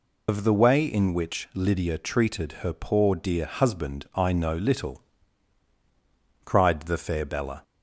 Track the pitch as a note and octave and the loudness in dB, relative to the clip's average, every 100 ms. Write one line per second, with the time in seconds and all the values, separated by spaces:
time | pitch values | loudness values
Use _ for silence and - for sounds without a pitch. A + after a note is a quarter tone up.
0 | _ _ - G#2 G#2 G#2 A#2+ C#3 D#3 G#2 | _ _ -4 0 2 6 6 4 0 0
1 | F#2+ F2 E2 - - F#2+ F#2+ F#2+ F2 D#2 | 0 0 -4 -8 -10 -2 0 0 0 -4
2 | - B2 A2+ - D#2 - F2+ - - G#2 | -2 0 0 -2 -8 -4 -6 -6 0 2
3 | G#2 F2+ F#2+ F2 D2+ - C3 F2+ D2 C#2+ | 2 2 -2 -2 -4 0 0 0 -8 -8
4 | - - F#2 F2+ D#2+ D#2+ A2 C3+ C#2 C2 | -8 -2 0 2 0 0 0 -2 -4 -10
5 | _ _ _ _ _ _ _ _ _ _ | _ _ _ _ _ _ _ _ _ _
6 | _ _ _ _ - G2+ F2+ D#2+ D2 E2+ | _ _ _ _ 0 4 4 2 -2 -4
7 | - D#2 D2 D2 C#2 C#2 _ _ | -2 -4 -4 -6 -6 -10 _ _